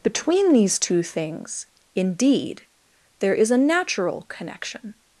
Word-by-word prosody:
Between 365 +3 +1
these 205 -9 +4
two 175 -2 +1
things, 160 -1 -8 0.3
indeed, 190 +9 0 0.6
there 195 -1 +1
is 220 +2 +2
a 245 - +4
natural 335 +7 0
connection. 215 -3 -12
220 Hz, 115 wpm, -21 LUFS, 185-300 Hz, 0.6 s, these